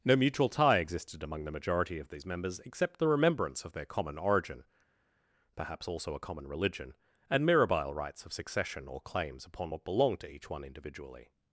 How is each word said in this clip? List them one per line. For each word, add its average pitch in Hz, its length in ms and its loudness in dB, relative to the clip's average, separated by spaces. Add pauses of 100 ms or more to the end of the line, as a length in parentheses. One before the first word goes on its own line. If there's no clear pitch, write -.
No 131 120 8
mutual 131 340 4
tie 139 300 6
existed 82 420 -4
among 78 240 -6
the 76 60 -6
majority 87 480 0
of 76 100 -10
these 71 160 -12
members 90 360 -4
except - 360 -2
the 160 100 4
remembrance 143 580 2
of - 80 -10
their 76 120 -6
common 76 320 -4
origin, 85 460 2 (920)
perhaps 80 320 -6
also 82 260 -4
a 73 60 -6
common 73 300 -8
religion, 73 460 -6 (340)
and 143 180 2
mirabile 87 480 4
rights 73 300 -6
of 87 80 -14
succession - 560 -4
or 65 120 -8
claims 73 440 -4
upon 85 260 -6
what 78 160 -6
belonged 110 360 2
to 80 100 -12
each - 180 -16
one 71 160 -8
individually. 67 680 -12 (220)